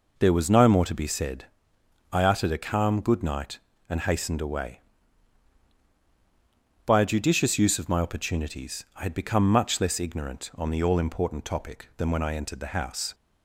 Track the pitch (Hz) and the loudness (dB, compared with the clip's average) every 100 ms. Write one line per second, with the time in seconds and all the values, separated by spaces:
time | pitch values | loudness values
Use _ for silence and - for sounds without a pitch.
0 | _ _ 98 85 82 110 120 95 85 85 | _ _ 4 4 4 6 8 6 2 -4
1 | 76 - 71 64 - _ _ _ _ _ | -6 -4 -6 -8 -16 _ _ _ _ _
2 | _ 90 92 98 90 80 - 104 107 104 | _ 2 2 2 -2 -4 -2 0 0 0
3 | 101 117 82 71 71 - _ _ _ 85 | 0 0 0 -4 -8 -16 _ _ _ -4
4 | 95 85 - 80 76 73 62 - _ _ | -2 -2 -2 -6 -4 -6 -8 -14 _ _
5 | _ _ _ _ _ _ _ _ _ _ | _ _ _ _ _ _ _ _ _ _
6 | _ _ _ _ _ _ _ _ - 107 | _ _ _ _ _ _ _ _ 2 4
7 | 101 110 147 170 131 - 104 - 80 87 | 4 0 0 0 0 2 2 2 0 0
8 | 82 - - 85 76 65 65 - - - | 0 -4 -4 -4 -4 -8 -12 -14 -16 -10
9 | 95 80 - 110 98 113 - - 92 - | -6 -6 -2 2 4 4 2 -2 -2 -2
10 | 87 80 69 65 - - 80 80 85 90 | -6 -6 -8 -10 -16 -6 -4 0 2 2
11 | 80 - 85 76 - 76 - 80 - - | 0 -2 -4 -4 -6 -8 -8 -18 -20 -4
12 | 82 82 78 78 73 65 78 92 62 - | -2 0 -2 -4 -8 -10 -6 -6 -6 -8
13 | - - _ _ | -10 -12 _ _